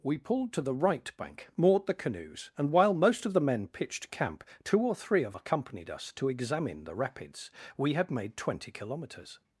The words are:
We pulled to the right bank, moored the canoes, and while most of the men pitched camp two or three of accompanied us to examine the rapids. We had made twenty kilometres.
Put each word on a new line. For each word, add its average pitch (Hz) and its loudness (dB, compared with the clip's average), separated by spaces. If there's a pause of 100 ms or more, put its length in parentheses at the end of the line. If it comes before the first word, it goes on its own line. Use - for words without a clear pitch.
We 147 0
pulled 247 -2
to 156 -2
the 131 -2
right 147 0
bank, - -12
moored 190 6
the 190 0
canoes, 82 -6
and 147 0
while 190 6
most 196 4
of 196 -4
the 180 6
men 123 0
pitched - -8
camp 87 -6 (200)
two - 4
or 233 2
three 180 2
of 101 -6
accompanied 92 -4
us 76 -10
to 135 -2
examine 123 -4
the 82 -10
rapids. 95 -6 (280)
We 143 0
had 180 0
made 110 -4
twenty - -6
kilometres. 117 -12 (200)